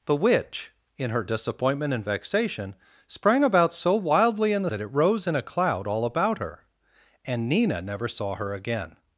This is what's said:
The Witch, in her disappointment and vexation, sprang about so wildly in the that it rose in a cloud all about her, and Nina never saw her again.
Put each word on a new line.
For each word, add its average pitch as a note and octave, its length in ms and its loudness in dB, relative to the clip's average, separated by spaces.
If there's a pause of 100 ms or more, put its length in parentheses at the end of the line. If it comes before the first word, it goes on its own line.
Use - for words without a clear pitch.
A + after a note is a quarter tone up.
The D3 100 2
Witch, E3+ 580 0 (240)
in B2+ 140 -4
her A2+ 120 0
disappointment C3 680 -2
and A2+ 100 -4
vexation, G#2 720 -2 (320)
sprang B3 360 2
about F#3 300 4
so F3 220 2
wildly G#3+ 560 2
in G3+ 120 0
the F3 80 0
that G#2+ 140 -2
it G#2 60 -6
rose E3+ 400 2
in E3 80 0
a B2+ 80 0
cloud B2 440 -2
all A2 180 0
about E3+ 340 0
her, - 280 -10 (580)
and A#2 240 -2
Nina D#3+ 320 2
never G2+ 260 -6
saw G2 280 -4
her G2+ 180 -4
again. G2 440 -6 (200)